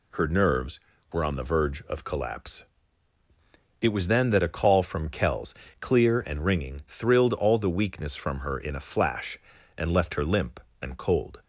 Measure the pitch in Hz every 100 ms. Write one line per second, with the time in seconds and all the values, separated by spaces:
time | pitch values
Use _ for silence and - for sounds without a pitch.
0 | _ - 80 90 95 64 64 - _ _
1 | _ 82 76 67 64 80 73 69 - -
2 | - 71 60 55 - - - _ _ _
3 | _ _ _ _ _ _ _ _ 117 104
4 | 90 117 127 101 85 - 107 95 90 82
5 | 78 - 82 57 - - - _ - 127
6 | 117 117 - 73 85 90 67 69 - -
7 | 113 123 123 113 104 113 101 87 104 -
8 | 73 - - 67 69 67 73 69 - -
9 | 82 62 - - _ - _ - 82 90
10 | 87 - 73 98 65 - - _ 65 65
11 | - 82 - -